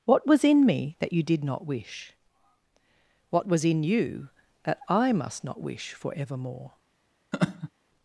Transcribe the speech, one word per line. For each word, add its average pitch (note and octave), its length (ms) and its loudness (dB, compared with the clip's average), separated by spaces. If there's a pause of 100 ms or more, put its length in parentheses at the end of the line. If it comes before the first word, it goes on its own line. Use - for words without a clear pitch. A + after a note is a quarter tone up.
What B3+ 200 4
was D4 180 6
in D4 220 6
me C#3+ 340 0
that - 140 -2
you E3+ 80 2
did D3+ 220 0
not C#3 220 -4
wish? - 480 -8 (1160)
What E3+ 180 0
was E3+ 160 2
in D#3+ 200 2
you D3+ 460 -2 (340)
that - 240 -4
I A#3+ 260 2
must - 300 -4
not - 180 -10
wish - 320 -10
for - 220 -8
evermore? B2+ 580 -8 (1300)